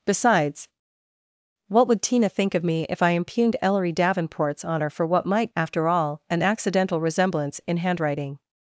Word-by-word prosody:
Besides, 200 Hz, -, +2 dB, 1.0 s
what 235 Hz, +5 st, +5 dB
would 235 Hz, -5 st, +2 dB
Tina 240 Hz, -2 st, +3 dB
think 195 Hz, 0 st, -2 dB
of 180 Hz, -, 0 dB
me 160 Hz, -2 st, -1 dB
if 180 Hz, -, -6 dB
I 175 Hz, -1 st, +5 dB
impugned 225 Hz, +8 st, 0 dB
Ellery 190 Hz, -2 st, +1 dB
Davenport's 165 Hz, -4 st, -1 dB
honor 160 Hz, -2 st, -2 dB
for 170 Hz, +4 st, -3 dB
what 175 Hz, +1 st, +1 dB
might 215 Hz, +4 st, 0 dB
after 165 Hz, 0 st, -1 dB
all, 155 Hz, -4 st, 0 dB
an 170 Hz, 0 st, -1 dB
accidental 190 Hz, -4 st, +1 dB
resemblance 165 Hz, -3 st, -1 dB
in 170 Hz, 0 st, -1 dB
handwriting. 150 Hz, -5 st, -3 dB
175 Hz, 160 wpm, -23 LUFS, 160-195 Hz, 1.0 s, what